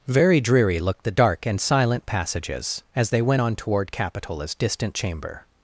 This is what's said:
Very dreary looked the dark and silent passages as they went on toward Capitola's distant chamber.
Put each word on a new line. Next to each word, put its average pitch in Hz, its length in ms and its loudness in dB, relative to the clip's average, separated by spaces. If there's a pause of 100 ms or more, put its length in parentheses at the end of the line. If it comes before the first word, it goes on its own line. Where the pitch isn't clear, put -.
Very 151 340 4
dreary 110 380 4
looked 90 240 -2
the 110 80 -2
dark 95 340 2
and 101 160 -2
silent 123 440 0
passages - 800 -6 (120)
as 120 160 0
they 117 100 2
went 131 200 2
on 117 160 0
toward 101 360 -2
Capitola's 85 600 -6
distant 110 400 -2
chamber. 82 520 -6 (180)